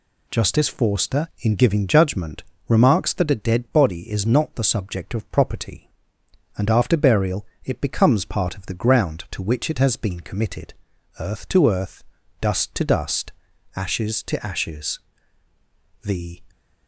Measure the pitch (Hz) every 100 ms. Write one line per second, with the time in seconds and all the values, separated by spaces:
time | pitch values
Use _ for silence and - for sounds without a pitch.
0 | _ _ _ - 107 - 151 - 113 101
1 | - 139 165 _ 113 101 120 104 95 151
2 | 160 101 80 - - _ - 113 127 165
3 | - - 156 117 - 120 120 156 131 85
4 | - 107 104 131 151 - 110 104 95 95
5 | - 113 - - 135 - - - _ _
6 | _ _ _ _ _ - 104 113 - 160
7 | 143 104 95 95 - _ - 127 139 -
8 | 180 107 - 107 87 - - 90 120 131
9 | 87 78 - - 92 123 - 151 135 -
10 | 107 87 - 95 110 - - - _ _
11 | _ - 85 104 - 185 135 92 95 -
12 | - _ _ _ 107 104 - - 147 101
13 | 71 - - - _ _ _ - 92 -
14 | 107 107 - - 104 - - 73 - -
15 | _ _ _ _ _ _ _ _ _ _
16 | 101 92 87 85 - _ _ _